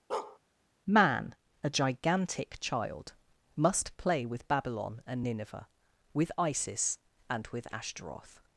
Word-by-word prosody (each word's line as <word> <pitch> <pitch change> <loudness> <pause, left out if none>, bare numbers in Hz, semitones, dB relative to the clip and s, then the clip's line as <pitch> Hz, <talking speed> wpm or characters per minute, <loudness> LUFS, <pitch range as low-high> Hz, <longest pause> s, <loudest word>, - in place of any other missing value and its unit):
Man, 205 -2 +6 0.3
a 150 - +1
gigantic 150 +7 +1
child, - - -3 0.4
must 165 +6 +3
play 175 -8 +2
with 120 +1 -7
Babylon 125 -5 -1
and 125 0 -3
Nineveh, 110 -4 -5 0.4
with 155 +3 +2
Isis 155 -6 +1 0.3
and 115 -3 -3
with 120 -1 -9
Ashtaroth. - - -9
135 Hz, 105 wpm, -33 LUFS, 120-165 Hz, 0.4 s, Man